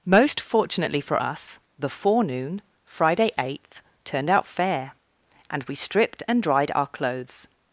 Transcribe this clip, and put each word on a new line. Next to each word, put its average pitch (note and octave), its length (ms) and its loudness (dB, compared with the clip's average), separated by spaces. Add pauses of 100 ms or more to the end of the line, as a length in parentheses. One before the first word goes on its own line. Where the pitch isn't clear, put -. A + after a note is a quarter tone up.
Most G#3 360 4
fortunately F3 600 0
for - 200 -2
us, - 400 -6 (180)
the C#3 120 -6
forenoon, F3+ 720 -2 (240)
Friday F3 520 2
eighth, - 440 -6 (240)
turned C#3+ 240 -2
out G3 180 4
fair, D3+ 460 -4 (580)
and C#3+ 140 -6
we C#3+ 100 -8
stripped - 520 0
and A#3+ 140 2
dried C#3+ 320 2
our C#3 140 0
clothes. B2+ 640 -8 (240)